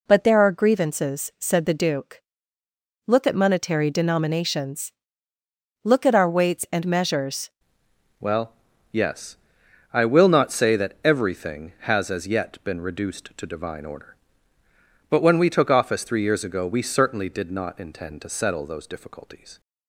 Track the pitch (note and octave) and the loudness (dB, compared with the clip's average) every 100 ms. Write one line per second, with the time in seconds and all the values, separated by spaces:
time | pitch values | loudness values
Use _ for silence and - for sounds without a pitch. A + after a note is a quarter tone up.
0 | - G3+ A3+ A3 G3+ F3 G#3+ G#3 D#3+ - | 4 4 6 6 4 4 2 2 0 -2
1 | C#3+ C#3 - _ - F3 D#3+ D#3+ E3+ C#3 | -6 -6 -10 _ -2 0 0 0 0 -2
2 | - - _ _ _ _ _ _ _ _ | -6 -20 _ _ _ _ _ _ _ _
3 | - B3+ - F#3 G3 F#3 - D#3 D3+ D3 | 0 2 2 2 2 2 0 0 0 0
4 | E3+ E3 D#3 E3 E3+ D#3+ C3+ C#3 - _ | 0 0 0 -2 -4 -4 -6 -10 -14 _
5 | _ _ _ _ _ _ _ _ G#3 C4 | _ _ _ _ _ _ _ _ 0 4
6 | C#4 A3 F3+ F3 F3+ E3+ - E3+ F3 F3 | 4 4 4 2 2 0 -4 -4 0 0
7 | F3+ D3 C3+ - - _ _ _ _ _ | 0 -2 -4 -8 -12 _ _ _ _ _
8 | _ _ G#2 G#2+ A#2 _ _ _ _ A2 | _ _ -2 -2 -2 _ _ _ _ -2
9 | F#2 - - - _ _ _ _ _ A#2+ | -2 -4 -16 -20 _ _ _ _ _ -2
10 | A#2 D3 F#3+ D#3 C3 - A2+ A2 G2 - | 4 6 6 6 2 0 2 2 -2 0
11 | D#3 C#3+ G#2 F2 E2 D2+ E2 _ - G#2+ | 0 2 0 -4 -10 -10 -14 _ -2 -2
12 | F#2 F2+ F#2 A2 - - - F2 F2+ F2 | -2 -6 -2 -4 -4 -10 -8 -6 -6 -6
13 | G2+ - - - E2+ E2 E2+ D#2 D2+ D2 | -6 -8 -18 -16 -12 -10 -10 -10 -12 -14
14 | - _ _ _ _ _ _ _ _ _ | -16 _ _ _ _ _ _ _ _ _
15 | _ D#3 D#3+ E3+ F3 - C#3+ B2+ - G2+ | _ 2 4 4 2 2 2 2 2 -6
16 | - A2+ G#2 G#2 F#2 F#2 F2+ A#2+ - - | -4 -2 0 -2 -4 -4 -2 -2 -2 0
17 | C3 A2 F#2+ - F2 F#2+ F2+ - E2+ - | 0 -2 -6 -6 -6 -6 -8 -10 -16 -12
18 | E2 D2+ E2+ - G#2+ E2+ D2 D#2 - - | -14 -14 -12 -4 -4 -4 -8 -10 -12 -16
19 | - - - - - - _ _ | -16 -20 -20 -20 -20 -20 _ _